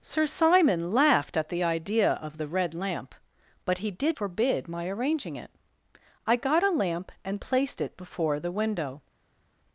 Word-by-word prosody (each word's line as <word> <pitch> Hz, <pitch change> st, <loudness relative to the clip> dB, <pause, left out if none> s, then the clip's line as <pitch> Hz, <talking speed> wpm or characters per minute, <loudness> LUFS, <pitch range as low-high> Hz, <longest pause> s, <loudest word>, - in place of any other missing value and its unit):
Sir 310 Hz, 0 st, +1 dB
Simon 310 Hz, -, +4 dB
laughed 250 Hz, -, +4 dB
at 155 Hz, 0 st, 0 dB
the 175 Hz, 0 st, -1 dB
idea 170 Hz, +6 st, +2 dB
of 155 Hz, 0 st, -9 dB
the 155 Hz, -, -3 dB
red 175 Hz, +1 st, -1 dB
lamp, 175 Hz, -6 st, -4 dB, 0.5 s
but 180 Hz, +3 st, -1 dB
he 210 Hz, -, -1 dB
did 295 Hz, -, -1 dB
forbid 215 Hz, +2 st, -1 dB
my 170 Hz, +1 st, -5 dB
arranging 265 Hz, +9 st, -2 dB
it. -, -, -11 dB, 0.8 s
I 230 Hz, +2 st, +5 dB
got 290 Hz, +8 st, +2 dB
a 395 Hz, -, +4 dB
lamp 185 Hz, -, -1 dB
and 195 Hz, +1 st, -4 dB
placed 265 Hz, +3 st, -1 dB
it -, -, -4 dB
before 165 Hz, -5 st, -2 dB
the 175 Hz, +3 st, -4 dB
window. 175 Hz, -10 st, -3 dB
190 Hz, 165 wpm, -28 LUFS, 170-260 Hz, 0.8 s, I